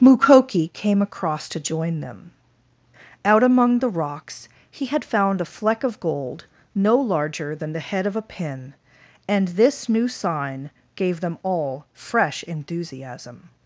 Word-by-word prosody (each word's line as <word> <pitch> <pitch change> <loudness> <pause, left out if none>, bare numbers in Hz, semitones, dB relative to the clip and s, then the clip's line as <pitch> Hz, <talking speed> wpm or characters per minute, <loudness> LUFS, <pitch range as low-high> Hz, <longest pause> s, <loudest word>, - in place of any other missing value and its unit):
Mukoki 260 - +8
came 205 -1 +1
across 165 -6 -3
to 165 - -5
join 160 +1 -3
them. 175 +3 -13 0.9
Out 215 +3 +6
among 245 -1 +5
the 255 0 0
rocks 155 -6 -7 0.2
he 280 - -7
had 290 +3 -2
found 195 -4 +1
a - - -2
fleck 220 +7 -2
of 245 -5 -2
gold 140 -7 -5 0.3
no 205 +3 +4
larger 155 - -2
than 155 0 -7
the 165 - -5
head 190 +4 -3
of 205 +1 -2
a 220 - -2
pin, 140 -10 -9 0.5
and 195 -1 +2
this 240 +9 +2
new 225 +2 +2
sign 145 - -5 0.3
gave 180 -3 -2
them 170 -2 -4
all 150 -7 -3
fresh 160 - -1
enthusiasm. 150 -2 -10
180 Hz, 150 wpm, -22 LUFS, 155-220 Hz, 0.9 s, Mukoki